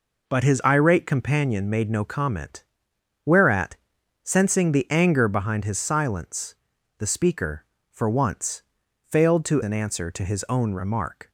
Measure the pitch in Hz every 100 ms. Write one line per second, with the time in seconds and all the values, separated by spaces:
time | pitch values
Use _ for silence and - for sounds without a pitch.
0 | _ _ _ 127 131 131 135 143 156 180
1 | - 139 117 147 139 101 101 110 107 110
2 | 104 - 143 92 69 - _ _ _ _
3 | _ _ - 180 175 98 - - _ _
4 | _ _ - 185 190 190 170 139 - 156
5 | 180 139 113 101 98 107 101 98 - 151
6 | 147 92 - - - _ _ _ _ _
7 | - - 180 170 82 76 _ _ _ -
8 | 113 120 123 - - - _ _ _ _
9 | _ 156 165 170 156 147 104 107 107 -
10 | 85 - 90 87 - 127 113 92 95 113
11 | 85 - -